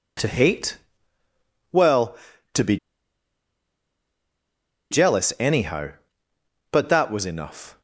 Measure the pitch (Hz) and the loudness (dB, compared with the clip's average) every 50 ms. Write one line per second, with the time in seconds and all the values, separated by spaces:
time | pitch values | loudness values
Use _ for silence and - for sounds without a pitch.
0 | _ _ _ - - 101 - 120 131 170 - - - - - - _ _ _ _ | _ _ _ -6 -6 -6 0 2 2 2 2 -2 -8 -10 -10 -12 _ _ _ _
1 | _ _ _ _ _ _ _ _ _ _ _ _ _ _ - 185 180 160 139 123 | _ _ _ _ _ _ _ _ _ _ _ _ _ _ 2 4 4 4 4 4
2 | 117 117 - - - - _ _ _ _ _ 143 113 90 104 92 _ _ _ _ | 2 0 -6 -20 -20 -20 _ _ _ _ _ -2 2 2 0 -2 _ _ _ _
3 | _ _ _ _ _ _ _ _ _ _ _ _ _ _ _ _ _ _ _ _ | _ _ _ _ _ _ _ _ _ _ _ _ _ _ _ _ _ _ _ _
4 | _ _ _ _ _ _ _ _ _ _ _ _ _ _ _ _ _ _ - 139 | _ _ _ _ _ _ _ _ _ _ _ _ _ _ _ _ _ _ 0 2
5 | 175 185 120 95 - - - - 117 139 160 135 95 - - 76 73 69 - _ | 2 4 2 0 -2 -4 -4 -2 -2 0 0 0 -2 -4 -8 -10 -10 -12 -14 _
6 | _ _ _ _ _ _ _ _ _ _ _ _ _ _ - 151 131 - 170 160 | _ _ _ _ _ _ _ _ _ _ _ _ _ _ 0 0 2 2 0 0
7 | 135 - 107 104 95 92 82 82 78 71 - - - - - _ | 2 -2 -4 -6 -6 -6 -8 -8 -10 -12 -14 -20 -20 -20 -20 _